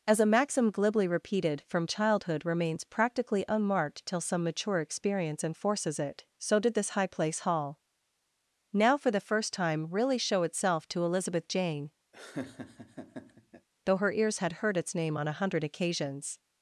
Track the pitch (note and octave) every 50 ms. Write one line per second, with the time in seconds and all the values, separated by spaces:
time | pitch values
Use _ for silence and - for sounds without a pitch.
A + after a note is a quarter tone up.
0 | _ - A3 G#3+ A3 G#3+ G#3+ A#3 C#4+ - - C4+ A#3+ G#3+ - G3 G3+ G#3+ G#3+ A3
1 | G3 F3 F3 E3+ - - G#3 F#3+ E3 D#3+ D3 C#3+ _ _ - F3 E3 E3 - -
2 | G#3+ A3 G#3+ G3 - - D#3+ D3 - E3+ E3+ E3+ E3+ D#3+ D#3+ E3 - _ - -
3 | A3 B3 _ - A#3+ - A3 G3 - - G#3+ A3 G#3 G3+ G3 F#3 D3+ C#3+ - -
4 | _ - F#3+ E3+ - - F#3+ F3 E3+ E3 D#3 - - A3 G3 E3+ D3+ _ - -
5 | - G3+ G3+ G3 F3 D#3 D3+ - - D#3+ D#3+ - - G3+ G#3 G3+ - E3 D3 -
6 | D3+ C#3 - - - _ _ _ - - G#3 G#3 G3 A#3+ A3+ G#3+ G3+ - - G#3
7 | F#3+ F#3 - - E3 D#3 D#3+ - - F#3 E3+ D#3 D3 C#3+ D3 _ _ _ _ _
8 | _ _ _ _ _ _ _ _ _ _ _ _ _ _ - G3+ G#3+ A#3+ C#4 C#4+
9 | - B3+ G3+ G3 - - A3 - G#3+ - - - F3+ E3 D#3 D#3 D#3 E3 F3 G3+
10 | A#3+ C4+ C4 A#3 - - A3 F#3+ E3+ D#3+ - - - F#3+ F3 D#3 - _ - F3
11 | F3 E3+ E3+ F#3+ F#3 - F3 E3 - - - F#3 F3+ E3+ D3+ D3 C#3+ D3+ _ _
12 | _ _ - - - - - C#3+ B2+ B2+ - - A2+ F2 - - A#2 - _ -
13 | A2 - _ - - - _ - _ _ - - _ _ _ _ _ F#3+ F#3+ F3+
14 | G#3 G3 - - A3 G#3+ G#3+ - G3 E3+ E3+ - - G#3+ F#3+ F3 D#3+ - - F3
15 | E3 D#3+ D#3 D3 D3 D3+ D3 - G3 F#3+ F3+ D#3+ D#3 D3+ - - F#3 F3 E3+ -
16 | D#3 C#3 C#3 C#3 - - - _ _ _ _ _